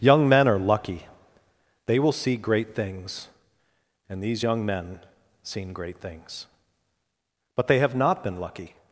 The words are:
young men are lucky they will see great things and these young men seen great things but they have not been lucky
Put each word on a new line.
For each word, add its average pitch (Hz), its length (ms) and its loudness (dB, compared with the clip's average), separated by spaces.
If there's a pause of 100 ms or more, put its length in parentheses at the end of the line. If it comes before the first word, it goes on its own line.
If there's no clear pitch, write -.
young 139 260 6
men 135 220 6
are 101 100 4
lucky 98 460 0 (800)
they 120 140 2
will 151 120 2
see 127 240 -2
great 110 380 -2
things 95 540 -8 (800)
and 95 120 -10
these 110 240 -4
young 113 220 0
men 92 360 -6 (420)
seen 92 320 -10
great 90 260 -10
things - 460 -14 (1080)
but 127 120 -2
they 131 120 4
have 131 140 0
not 143 300 0
been 90 160 -6
lucky 87 340 -12 (180)